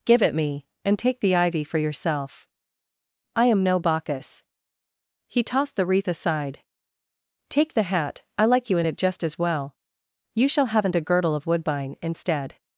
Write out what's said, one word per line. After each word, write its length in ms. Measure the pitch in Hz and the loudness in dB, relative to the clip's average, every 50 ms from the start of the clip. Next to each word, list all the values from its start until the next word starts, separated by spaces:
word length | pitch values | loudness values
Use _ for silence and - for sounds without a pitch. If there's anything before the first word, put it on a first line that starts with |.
| _ | _
Give 160 | - 233 226 | 4 4 4
it 120 | 220 165 - | 4 2 2
me, 320 | 160 156 147 143 143 _ _ _ _ _ | 0 -2 -2 -4 -6 _ _ _ _ _
and 140 | 196 208 | 0 0
take 220 | 202 - 247 254 _ | 2 0 -2 -2 _
the 160 | - 190 180 | 0 2 2
ivy 280 | 175 175 175 165 156 151 | 2 2 0 0 -4 -6
for 140 | - - | -2 -2
yourself.' 720 | 160 151 151 147 - - 170 151 147 139 139 - - _ _ _ _ _ _ _ _ _ _ _ _ _ _ _ _ _ _ _ | -2 -2 -2 -4 -2 -2 -2 -2 -2 -6 -8 -12 -20 _ _ _ _ _ _ _ _ _ _ _ _ _ _ _ _ _ _ _
'I 100 | 220 240 | 2 4
am 180 | 254 226 196 190 | 4 4 4 2
no 160 | 185 185 180 | 2 2 2
Bacchus.' 640 | 165 175 160 160 _ - 143 131 247 - - - _ _ _ _ _ _ _ _ _ _ _ _ _ _ _ _ _ | 2 0 0 0 _ -4 -6 -6 -8 -14 -20 -20 _ _ _ _ _ _ _ _ _ _ _ _ _ _ _ _ _
He 160 | _ - 240 233 | _ -2 -2 -2
tossed 320 | - - 262 285 - - | 0 0 -2 -2 -2 -2
the 100 | - 185 | -2 0
wreath 220 | 175 190 196 - | 2 2 0 0
aside. 520 | - 170 - - 175 160 151 143 139 135 - _ _ _ _ _ _ _ _ _ _ _ _ _ _ _ _ _ _ | -2 -6 -2 -2 -2 -2 -2 -4 -6 -8 -12 _ _ _ _ _ _ _ _ _ _ _ _ _ _ _ _ _ _
'Take 240 | - 277 311 - _ | 0 0 0 2 _
the 100 | 226 202 | -2 -2
hat; 400 | 175 190 170 147 139 - - _ _ _ | 0 -2 -2 -2 -4 -8 -14 _ _ _
I 80 | - 214 | 0 2
like 240 | 226 247 254 247 - | 4 4 2 2 0
you 80 | 185 | 0
in 100 | 170 165 | 2 2
it 120 | 160 156 | 0 -2
just 260 | - - 185 180 - - | 0 -2 -2 0 -2 -6
as 160 | 156 - - | -6 -2 -2
well. 360 | 170 175 165 147 139 139 _ _ _ _ _ _ _ _ _ _ _ _ _ | -2 -2 -2 -4 -4 -8 _ _ _ _ _ _ _ _ _ _ _ _ _
You 120 | 220 247 | 0 0
shall 200 | 277 - 302 269 | 2 2 0 0
haven't 280 | 220 214 220 196 190 175 | 2 0 0 0 2 0
a 60 | 170 | 0
girdle 340 | 156 - 175 180 175 165 151 | 0 2 0 2 2 0 -2
of 120 | 151 - | -2 0
woodbine, 500 | 160 170 170 160 160 147 143 135 135 139 _ | 0 -2 0 0 -2 -4 -4 -4 -8 -8 _
instead. 540 | - 165 165 - - - 160 143 139 127 - _ _ _ _ | -6 -6 -6 -4 -2 -2 -2 -2 -4 -8 -12 _ _ _ _